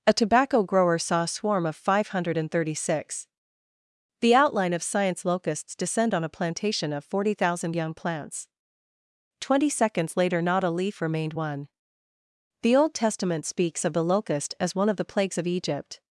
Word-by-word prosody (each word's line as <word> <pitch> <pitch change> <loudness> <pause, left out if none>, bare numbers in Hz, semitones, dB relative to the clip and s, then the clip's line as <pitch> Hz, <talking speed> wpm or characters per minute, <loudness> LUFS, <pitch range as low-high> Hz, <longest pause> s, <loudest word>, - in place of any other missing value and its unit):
A 215 - +9
tobacco 240 +2 +4
grower 180 -2 +3
saw 170 +1 +1
a - - -5
swarm 200 -2 -1
of 155 - -4
five 200 +4 +1
hundred 165 -5 -3
thirty 160 -3 -1
six - - -8 0.9
The 235 0 +6
Outline 230 -10 +4
of 170 - -2
Science 190 -2 -1
locusts 175 -4 -3
descend 225 +4 0
on 170 - -1
a 160 - -4
plantation 170 +1 -2
of 145 0 -6
forty 200 +5 -1
thousand 175 -3 -1
young 160 -1 -3
plants. 165 -4 -7 0.9
Twenty 275 +2 +2
seconds 215 - 0
later 180 -1 +2
not 180 +2 +1
a 180 - +1
leaf 185 +4 -3
remained 160 -1 -3
one 150 -3 -6 0.9
The 240 +3 +5
Old 310 +2 +4
Testament 190 -8 -1
speaks 170 -3 -2
of 175 - 0
the 165 +1 0
locust 175 -5 -1
as 180 -1 -2
one 195 +2 +1
of 215 - +2
the 180 - -3
plagues 195 0 -2
of 175 - -2
Egypt. 175 -4 -4
180 Hz, 175 wpm, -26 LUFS, 165-205 Hz, 0.9 s, A